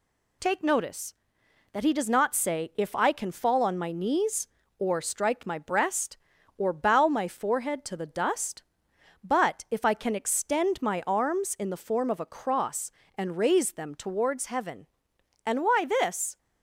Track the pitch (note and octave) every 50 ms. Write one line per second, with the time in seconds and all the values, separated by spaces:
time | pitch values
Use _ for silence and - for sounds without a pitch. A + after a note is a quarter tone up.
0 | _ _ _ _ _ _ _ _ - F#4 G4 - - D4+ D4+ B3 F3 - - -
1 | - - _ _ _ _ _ _ _ _ _ _ _ _ - G3+ G#3 D#4 C#4+ D4
2 | C4 G#3+ A#3 B3+ D4 - - - - F#3+ E3 D#3+ E3 E3 _ - G3+ - - -
3 | A3 C#4 D4 - A3 F#3 F3 - - A#3 A#3+ C4 B3 G3 F#3 F3+ F3 E3+ E3+ E3+
4 | F3+ A3 C#4 F4 G#4 A4 - - - _ _ _ _ _ _ _ G3 F#3 F3 E3
5 | - - - - G3+ G#3+ A#3+ - - F#3+ E3+ D#3+ D3+ - F3+ G3 C4+ F#4+ - -
6 | - - - _ _ _ _ _ _ _ _ - G3 F#3+ E3+ D#3 D3+ G#3+ A3 C4
7 | D4+ D#4+ D4 A#3 F#3+ F3 - - - G3+ A#3 C4 A#3 C#4+ D4 C#4 _ - F#3+ D#3+
8 | E3 D#3 _ F3 F3 C#4 A4 - - - - - _ _ _ _ _ _ _ _
9 | _ - _ _ - F#3 C#4+ F4 E4+ F#3 - - - _ A#3 G#3+ - A3 G#3+ -
10 | - A#3+ G#3+ B2 - - - - - - C#4+ D#4 E4+ G4 F#4+ - B3+ A3 G3 F3
11 | - - F#3+ G#3 B3 C#4+ E4+ F#4+ G4+ - - - G#3 F#3+ F#3 - - - A3 A#3
12 | B3+ B3+ G#3+ E3+ D#3+ _ - - - C4 C4 C4 F3 B2 - - - - _ _
13 | _ _ _ - F#3+ F3+ E3+ E3+ G#3 C#4+ F4+ F#4 C4 - - - D#3 D3+ D3 -
14 | - G3 F#3 G3+ A#3 C4 C#4+ B3+ - - A#3+ B3+ A3 F3 C3+ G2 D3 _ _ _
15 | _ _ _ _ _ _ _ _ _ A3+ A3+ C4+ D#4+ G#4+ B4 A4+ F4 C4 G#4+ C5
16 | A3 F3+ - - - - - _ _ _ _ _